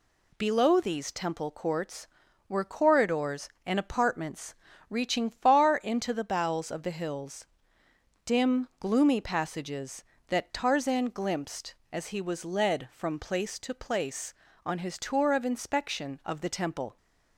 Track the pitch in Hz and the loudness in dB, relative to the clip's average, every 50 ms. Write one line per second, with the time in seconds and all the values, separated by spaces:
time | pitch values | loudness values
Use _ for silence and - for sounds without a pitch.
0 | _ _ _ _ _ _ _ _ 214 214 220 226 240 302 349 370 - 202 165 147 | _ _ _ _ _ _ _ _ -2 2 4 6 6 8 6 6 4 2 -4 -2
1 | 139 - - - - 175 165 - 156 151 - - - 165 156 156 190 - - - | -4 -8 -8 -4 -4 -4 -4 -4 -6 -6 -6 -4 -2 0 0 0 -2 -6 -10 -18
2 | - _ _ _ _ _ _ _ _ _ 190 196 190 _ - - 302 311 311 285 | -18 _ _ _ _ _ _ _ _ _ -4 -4 -4 _ -2 4 6 6 8 6
3 | 226 180 165 151 147 143 143 143 - - _ _ _ 175 185 202 196 _ - 247 | 6 4 2 -2 -2 -4 -4 -6 -10 -16 _ _ _ -2 -2 -2 -2 _ 0 2
4 | 240 240 - - 160 156 - - - - - _ _ - - - - _ 202 233 | 2 2 2 -2 -6 -8 -8 -10 -16 -16 -18 _ _ -20 -20 -20 -16 _ -4 -4
5 | 247 240 - 247 226 226 - _ - 254 269 285 302 311 302 - - 226 226 240 | -2 0 0 0 0 -2 -4 _ 4 6 6 8 6 4 4 2 -2 -2 -2 -2
6 | - - 233 220 220 - 202 175 170 165 160 160 160 - 160 160 156 180 170 160 | -2 -2 -4 -4 -2 -2 0 0 0 0 0 -2 -4 -6 -8 -6 -6 -6 -6 -4
7 | 170 156 143 139 139 139 - - - _ _ _ _ _ _ _ _ _ _ _ | -6 -4 -4 -6 -8 -12 -14 -18 -20 _ _ _ _ _ _ _ _ _ _ _
8 | _ _ _ _ _ - 233 247 254 254 254 254 254 - _ _ - 196 214 254 | _ _ _ _ _ 0 2 4 4 4 4 2 0 -4 _ _ -2 2 4 6
9 | 294 294 262 214 - - 190 165 156 - - 160 143 135 143 139 135 135 - - | 6 6 6 4 0 0 -2 -2 -2 -2 -6 -8 -8 -6 -6 -8 -8 -10 -12 -16
10 | _ _ _ _ _ _ 180 175 - _ - - - 247 269 294 254 269 254 254 | _ _ _ _ _ _ 0 0 0 _ -8 -2 2 2 2 4 2 0 0 0
11 | 247 240 - - 196 196 175 147 143 - - - - - - _ _ _ - 170 | 0 -2 -2 -2 0 0 0 -2 -4 -8 -12 -12 -14 -14 -18 _ _ _ -8 -8
12 | - - 214 202 185 175 175 170 - 170 180 202 214 202 165 135 127 - _ - | -8 -6 -6 -4 -2 -2 -4 -4 -4 -4 0 2 2 2 2 0 -4 -12 _ -6
13 | - 165 156 151 - - 190 180 196 - - - - - 254 _ - - 240 202 | -4 -4 -4 -6 -4 -4 -2 -2 -2 -4 -8 -10 -10 -10 -10 _ -6 -4 -2 -2
14 | 156 135 - - - - - _ _ _ _ _ _ - 180 170 175 185 - - | -2 -4 -6 -10 -12 -12 -14 _ _ _ _ _ _ -6 -4 -4 -4 -8 -8 -8
15 | - - 269 277 294 294 277 277 240 247 247 233 - - - 285 285 - - - | -8 -2 0 2 2 2 2 2 0 -2 -4 -4 -4 -4 -4 -4 -2 -4 -8 -6
16 | 151 139 135 135 _ - 160 151 170 180 - - 185 165 156 - 131 113 - _ | -6 -8 -10 -8 _ -8 -6 -4 -4 -6 -4 -2 -4 -4 -4 -6 -8 -8 -10 _
17 | _ _ _ _ _ _ _ | _ _ _ _ _ _ _